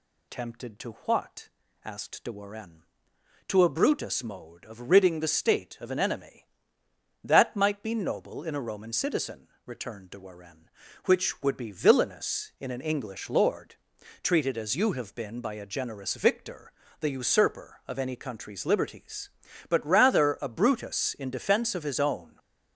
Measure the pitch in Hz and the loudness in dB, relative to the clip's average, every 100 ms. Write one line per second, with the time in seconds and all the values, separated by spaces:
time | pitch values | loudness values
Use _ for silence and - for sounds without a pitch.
0 | _ _ _ - 117 117 120 104 120 - | _ _ _ -8 -8 -8 -12 -10 -12 -8
1 | - 226 - - - _ _ _ 110 104 | 0 0 0 -18 -20 _ _ _ -12 -10
2 | - - - 101 101 110 92 82 _ _ | -12 -8 -8 -8 -10 -10 -12 -18 _ _
3 | _ _ _ _ - 190 175 143 185 285 | _ _ _ _ 0 4 4 6 2 2
4 | 107 - 120 98 82 85 110 113 123 190 | -4 -6 -6 -10 -14 -18 -16 -12 6 6
5 | 190 160 151 - - 170 92 - 117 135 | 8 2 -2 0 2 0 -2 -14 -6 -2
6 | 196 113 87 - _ _ _ _ _ _ | -2 -2 -8 -20 _ _ _ _ _ _
7 | _ _ 120 160 - 202 202 208 220 226 | _ _ 4 6 6 2 0 0 -4 -2
8 | 160 101 95 113 170 143 113 107 110 - | -2 -4 -6 -8 -4 -4 -4 -6 -6 -4
9 | 269 214 - 87 _ _ - 117 131 104 | -2 -2 -4 -10 _ _ -14 -8 -8 -8
10 | 92 98 92 90 87 82 _ _ - - | -14 -14 -14 -16 -18 -20 _ _ -20 -8
11 | - 180 - - 139 135 117 95 139 262 | 2 2 2 -2 -2 -2 -8 4 6 6
12 | 117 90 - - - _ 131 123 156 156 | 2 -4 -8 -8 -10 _ -6 -4 -2 -2
13 | 110 95 - 143 196 85 - - _ _ | -4 -10 -2 2 2 0 -16 -20 _ _
14 | - - - 175 131 113 107 131 214 131 | -20 -8 0 2 2 -4 -4 0 0 0
15 | 107 - 104 120 113 107 101 139 127 104 | -6 -8 -8 -6 -6 -8 -6 -6 -4 -6
16 | 98 - 220 - - 85 - _ _ _ | -8 2 2 2 -12 -14 -16 _ _ _
17 | 151 131 120 - 190 - 80 - - 131 | -4 -2 0 4 4 2 -16 -16 -8 -4
18 | 131 127 135 117 - 101 147 196 139 104 | -4 -6 -8 -10 -12 -8 0 0 0 -6
19 | - - - _ - - - 165 147 190 | -14 -14 -14 _ -20 -20 0 0 4 6
20 | 262 190 147 - 135 113 226 254 110 - | 6 6 4 2 -6 2 2 2 -2 -4
21 | - - 131 123 - 208 226 180 147 131 | -6 -4 -6 -4 0 0 0 -4 -4 0
22 | 143 104 240 _ _ _ _ | 0 0 -8 _ _ _ _